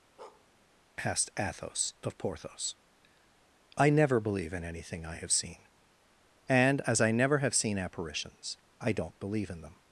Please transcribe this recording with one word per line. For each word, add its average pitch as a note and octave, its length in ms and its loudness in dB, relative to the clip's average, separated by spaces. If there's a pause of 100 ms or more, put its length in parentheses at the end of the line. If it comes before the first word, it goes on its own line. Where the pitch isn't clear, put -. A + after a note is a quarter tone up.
(960)
asked - 400 -4
Athos - 640 -6
of A2+ 160 -6
Porthos. - 580 -8 (1000)
"I C#3+ 140 6
never D3 300 4
believe G2 340 -2
in E2+ 100 -6
anything E2 400 -10
I E2 120 -10
have F2 160 -6
seen, - 340 -4 (840)
and C3 340 6
as A#2 180 2
I A2+ 120 6
never C3+ 260 4
have C3+ 160 0
seen G#2 240 0
apparitions, - 760 -8 (240)
I A#2 120 0
don't E2+ 260 -4
believe G#2 320 -4
in E2+ 120 -10
them." D#2+ 200 -20 (100)